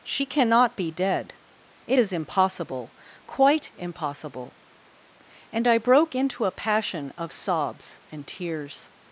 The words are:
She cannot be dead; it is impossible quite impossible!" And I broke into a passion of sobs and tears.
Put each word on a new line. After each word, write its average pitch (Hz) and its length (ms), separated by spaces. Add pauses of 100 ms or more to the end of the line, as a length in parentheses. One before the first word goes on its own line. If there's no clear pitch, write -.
She - 220
cannot 233 500
be 170 140
dead; 160 460 (500)
it - 140
is 220 160
impossible 160 800 (320)
quite 285 480
impossible!" 143 840 (960)
And 233 140
I 233 120
broke 262 360
into 262 300
a 190 80
passion 208 680
of 165 140
sobs - 680 (120)
and 151 140
tears. 156 640 (220)